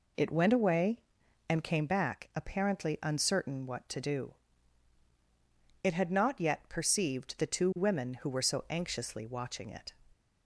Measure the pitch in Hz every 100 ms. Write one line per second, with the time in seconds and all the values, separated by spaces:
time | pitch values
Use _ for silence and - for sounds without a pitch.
0 | _ - 147 156 185 254 208 165 190 233
1 | _ _ _ _ - 165 - 160 151 196
2 | 143 98 - 160 - 196 202 196 160 151
3 | 156 151 - 190 - 135 131 123 - 139
4 | 135 139 120 - _ _ _ _ _ _
5 | _ _ _ _ _ _ _ _ 190 170
6 | 175 190 233 277 165 147 - - - -
7 | 165 131 - - 156 - 180 180 202 175
8 | 123 127 147 131 - 135 - 165 175 -
9 | 120 - 110 123 123 - 101 - - -
10 | - _ _ _